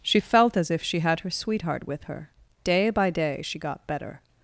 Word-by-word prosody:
She 210 - +4
felt 230 +1 +5
as 170 -2 +1
if 165 -1 0
she 175 - -1
had 165 0 +1
her 190 - -7
sweetheart 180 -4 -3
with 145 +1 -7
her. 150 0 -12 0.3
Day 185 +4 +3
by 200 -4 +2
day 155 -5 -2
she - - -6
got - - -8
better. - - -8
175 Hz, 215 wpm, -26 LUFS, 160-205 Hz, 0.3 s, felt